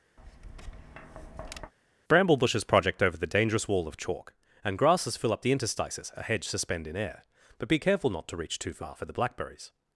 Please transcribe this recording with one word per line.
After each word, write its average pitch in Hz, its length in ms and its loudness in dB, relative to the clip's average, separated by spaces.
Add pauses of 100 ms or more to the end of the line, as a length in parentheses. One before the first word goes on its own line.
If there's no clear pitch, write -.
(2000)
Bramble 170 280 8
bushes 117 260 2
project 92 400 4
over 87 140 2
the 85 100 -2
dangerous 107 400 2
wall 90 220 0
of - 80 -12
chalk, - 360 -6 (300)
and 98 160 -2
grasses 147 380 4
fill 113 160 0
up - 100 -4
the 123 80 4
interstices, - 680 -2
a - 60 -10
hedge 107 240 -2
suspend 85 400 -4
in 80 80 -8
air; 110 300 -6 (340)
but 117 80 -6
be 156 140 2
careful 185 300 2
not 82 180 -6
to - 80 -8
reach 80 220 -6
too 82 140 -6
far 78 220 -12
for - 100 -10
the 78 80 -12
blackberries. - 600 -4 (220)